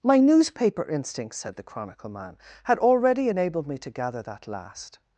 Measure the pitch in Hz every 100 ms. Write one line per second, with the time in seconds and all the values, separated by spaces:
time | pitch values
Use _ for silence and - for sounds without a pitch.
0 | 240 269 269 320 320 - 226 196 - 151
1 | 135 - 110 - 110 95 - 120 104 -
2 | 110 101 92 - - - - 240 240 254
3 | 254 254 254 185 180 165 143 135 135 127
4 | 123 120 110 104 - 101 90 - - _
5 | _